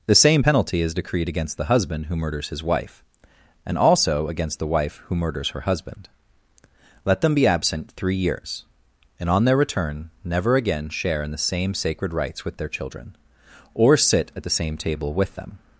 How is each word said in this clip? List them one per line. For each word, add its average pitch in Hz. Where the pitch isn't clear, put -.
The 104
same 151
penalty 123
is 82
decreed 85
against 78
the 71
husband 82
who 82
murders 78
his 76
wife, 80
and 87
also 78
against 80
the 80
wife 78
who 92
murders 78
her -
husband. -
Let 95
them 156
be 139
absent 82
three 95
years, -
and 85
on 101
their 131
return 82
never 90
again 80
share 78
in 73
the 78
same 95
sacred 82
rites 73
with 85
their 78
children, -
or 127
sit -
at -
the 90
same 78
table 76
with 92
them. -